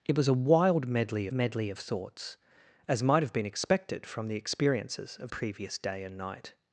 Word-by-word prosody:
It 155 -2 +1
was 150 -2 +4
a 135 - +7
wild 165 +3 +5
medley 115 -4 -1
of 110 - -5
medley 115 -4 -1
of 95 - -9
thoughts, - - -7 0.5
as - - +1
might 140 +5 +6
have 145 - -3
been 110 -3 -1
expected 190 - 0
from 105 +3 -7
the 110 -1 -4
experiences 130 +2 -1
of - - -11
previous 100 -3 -6
day 95 -1 -5
and 95 0 -11
night. 95 0 -9
115 Hz, 195 wpm, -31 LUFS, 100-140 Hz, 0.5 s, a